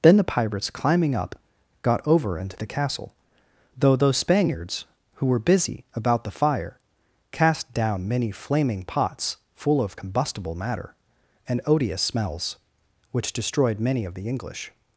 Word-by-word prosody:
Then 165 Hz, +5 st, +11 dB
the 205 Hz, -, +6 dB
pirates 110 Hz, -, -1 dB
climbing 155 Hz, -2 st, +2 dB
up, -, -, -4 dB, 0.5 s
got 120 Hz, -1 st, +1 dB
over 150 Hz, -, +4 dB
into 95 Hz, +1 st, -8 dB
the 110 Hz, -, -6 dB
castle, 145 Hz, +5 st, -3 dB, 0.6 s
though 135 Hz, +1 st, +6 dB
those 135 Hz, 0 st, +4 dB
Spaniards, 170 Hz, -, +1 dB, 0.3 s
who -, -, -3 dB
were 125 Hz, -2 st, +3 dB
busy 180 Hz, +4 st, +2 dB
about 120 Hz, 0 st, +1 dB
the 105 Hz, -, -7 dB
fire, 150 Hz, +3 st, 0 dB, 0.5 s
cast 160 Hz, -6 st, +2 dB
down 110 Hz, -5 st, -1 dB
many 120 Hz, -1 st, 0 dB
flaming 125 Hz, -2 st, -1 dB
pots -, -, -2 dB, 0.2 s
full 145 Hz, -1 st, +2 dB
of 100 Hz, -6 st, -4 dB
combustible 95 Hz, -, -3 dB
matter, 95 Hz, -, -6 dB, 0.5 s
and 125 Hz, -1 st, -1 dB
odious 130 Hz, -11 st, +2 dB
smells, 95 Hz, -8 st, -1 dB, 0.5 s
which 120 Hz, -3 st, -2 dB
destroyed 115 Hz, -2 st, +1 dB
many 125 Hz, -2 st, 0 dB
of 90 Hz, -1 st, -8 dB
the 95 Hz, +4 st, -8 dB
English. 130 Hz, 0 st, -6 dB
120 Hz, 150 wpm, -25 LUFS, 105-145 Hz, 0.6 s, Then